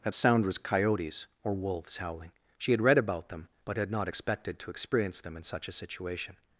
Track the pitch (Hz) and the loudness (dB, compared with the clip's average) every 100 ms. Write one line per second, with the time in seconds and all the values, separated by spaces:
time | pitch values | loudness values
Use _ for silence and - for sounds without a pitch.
0 | 110 - 135 117 98 - - 95 104 104 | -2 4 6 6 4 -2 0 2 4 2
1 | 80 - - _ 107 98 95 87 - - | -2 -8 -12 _ -4 -2 -2 -4 -6 -8
2 | 90 82 82 _ _ _ - 113 120 143 | -6 -8 -12 _ _ _ 2 4 6 6
3 | 101 87 - 85 - _ - 101 101 110 | 4 -4 -6 -12 -12 _ -6 -4 -2 -2
4 | 92 - - 104 - 85 - - - 123 | -2 -2 -2 -2 -4 -8 -8 -6 0 0
5 | 101 - 87 82 - 82 - - 90 - | 0 -4 -10 -8 -8 -6 -6 -8 -8 -8
6 | 90 87 - 92 _ | -6 -6 -8 -14 _